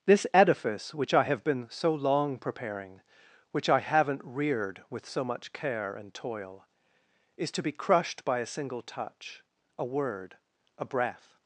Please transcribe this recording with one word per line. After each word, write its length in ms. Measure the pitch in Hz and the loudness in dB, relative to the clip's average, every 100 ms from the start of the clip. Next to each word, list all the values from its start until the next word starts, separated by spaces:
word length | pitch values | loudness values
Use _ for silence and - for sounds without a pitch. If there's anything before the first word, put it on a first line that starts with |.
this 200 | - 202 - | 8 6 8
edifice 600 | 180 190 143 123 104 - | 8 8 6 0 -4 -8
which 200 | 151 131 | -4 4
I 100 | 156 | 4
have 200 | 123 131 | 4 0
been 240 | 156 131 117 | 0 -2 -4
so 240 | - 170 | -2 0
long 440 | 156 139 143 147 127 | 0 2 2 0 -4
preparing, 640 | 139 - 117 101 95 95 _ _ - - _ | -8 -8 -8 -8 -10 -18 _ _ -20 -20 _
which 180 | 151 - | -4 2
I 100 | 135 | 2
haven't 420 | 107 156 143 139 | 4 2 2 -2
reared 580 | - 127 147 123 98 92 - | -6 -4 -2 0 -2 -6 -10
with 160 | 117 - | -12 -6
so 180 | 151 | -6
much 280 | 127 117 - | -4 -6 -8
care 420 | - 147 113 98 | -8 -6 -4 -6
and 200 | 104 101 | -8 -12
toil, 520 | - 131 110 95 98 _ _ _ _ _ _ _ - | -10 -8 -8 -10 -14 _ _ _ _ _ _ _ -8
is 140 | 165 | -6
to 100 | - | -4
be 80 | 151 | -6
crushed 540 | - - 175 - - | -6 4 4 4 -6
by 140 | - 123 | -2 -2
a 80 | 113 | -2
single 340 | - 135 123 | -6 -6 -8
touch, 600 | - - 110 _ - - _ _ _ - | -10 -10 -10 _ -18 -18 _ _ _ -8
a 60 | |
word, 500 | 127 139 135 101 92 - _ _ _ - | -4 -2 -4 -6 -12 -18 _ _ _ -12
a 60 | |
breath! 420 | 117 131 120 92 _ _ | -2 0 0 -4 _ _